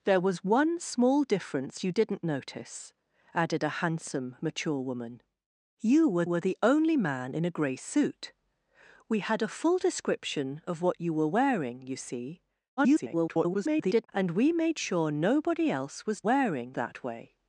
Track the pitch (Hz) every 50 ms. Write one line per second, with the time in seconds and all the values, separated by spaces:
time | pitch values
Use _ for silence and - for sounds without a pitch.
0 | _ 208 190 185 175 190 185 - - 185 214 262 302 330 339 339 - - - -
1 | 240 254 269 294 285 - 214 175 - - - 139 131 143 - - - 185 175 -
2 | 220 - - - - 165 147 131 - - - 120 139 - - - - - _ _
3 | _ _ _ _ _ _ - 175 165 160 170 147 151 151 143 - 180 165 165 160
4 | - - - 143 127 123 123 - - 156 - - - 170 147 135 127 135 127 123
5 | 120 117 123 - _ _ _ _ _ _ _ _ _ _ _ _ - 220 269 320
6 | 330 285 180 175 170 175 170 170 170 190 170 _ - 226 277 311 320 320 320 285
7 | 196 151 135 127 127 131 139 151 165 175 170 165 151 135 131 - - - - 294
8 | 269 170 - _ - - _ _ _ _ _ _ _ _ _ _ - - - -
9 | _ _ 226 208 170 - 220 208 226 190 - - - 320 359 359 - 359 - -
10 | - - 180 - - - - 160 135 135 139 156 _ - 175 156 175 180 - _
11 | 170 170 156 156 156 151 165 226 269 277 254 190 143 120 120 131 135 131 131 -
12 | - - 135 120 123 135 175 _ _ _ _ _ _ _ _ - 277 247 294 311
13 | - - - 170 165 165 - 165 160 175 185 202 190 311 302 311 - 185 185 226
14 | 233 - - 196 190 175 160 190 254 311 339 330 320 330 311 - - - 202 170
15 | 160 151 151 147 160 196 262 302 302 339 330 330 330 285 175 135 135 143 - -
16 | - 214 214 - - 208 254 277 269 220 156 127 120 127 131 135 120 117 - -
17 | - 123 113 117 - _ _ _ _